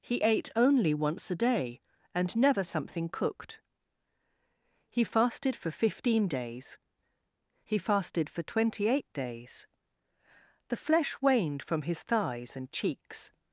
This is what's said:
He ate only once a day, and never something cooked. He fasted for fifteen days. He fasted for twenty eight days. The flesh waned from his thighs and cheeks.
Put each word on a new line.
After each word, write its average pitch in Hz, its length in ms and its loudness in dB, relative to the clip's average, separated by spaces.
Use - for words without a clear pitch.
He 240 220 -4
ate 220 320 2
only 240 380 6
once 151 380 -2
a 180 40 0
day, 170 440 0
and 180 220 0
never 240 280 4
something 165 440 -4
cooked. - 540 -4
He 240 140 0
fasted 240 520 0
for - 160 -6
fifteen 220 560 0
days. 123 520 -6
He 214 140 -2
fasted 185 520 0
for - 120 -6
twenty 220 460 -2
eight 262 260 0
days. 120 540 -8
The 233 80 -2
flesh - 460 0
waned 196 400 2
from 156 200 -2
his 160 220 -4
thighs 131 520 -2
and 131 160 -8
cheeks. - 600 -6